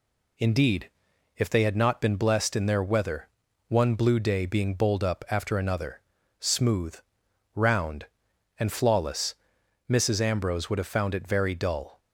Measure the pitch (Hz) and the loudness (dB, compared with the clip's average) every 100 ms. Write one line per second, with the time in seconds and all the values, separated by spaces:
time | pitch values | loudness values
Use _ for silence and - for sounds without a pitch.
0 | _ _ _ _ 113 113 139 92 - _ | _ _ _ _ 2 4 4 2 -4 _
1 | _ _ _ - 104 113 107 101 117 - | _ _ _ -4 0 2 2 2 0 2
2 | 113 101 110 110 - 113 101 104 95 110 | 0 2 2 2 0 -2 0 0 0 -2
3 | 95 76 - _ _ _ _ 117 120 110 | -2 -8 -12 _ _ _ _ 2 2 2
4 | 117 120 107 98 92 104 98 95 107 101 | 2 2 2 0 0 0 -2 0 0 0
5 | 95 85 - 104 - 101 95 92 76 - | -2 -4 -4 -4 -2 -2 -2 -4 -6 -12
6 | _ _ _ _ - - 120 101 82 - | _ _ _ _ -4 0 0 0 -4 -10
7 | _ _ _ _ _ - 113 110 80 76 | _ _ _ _ _ 0 2 2 -2 -10
8 | - _ _ _ _ _ 110 - 120 107 | -14 _ _ _ _ _ -4 2 2 2
9 | 76 - - - _ _ _ _ - 120 | 0 -6 -8 -10 _ _ _ _ -2 0
10 | - 104 110 107 92 85 - 98 92 110 | 0 0 0 0 -2 -4 -4 -4 -2 -2
11 | 101 92 95 101 98 90 95 76 67 - | 0 -4 -2 0 0 -2 -4 -4 -8 -20
12 | _ | _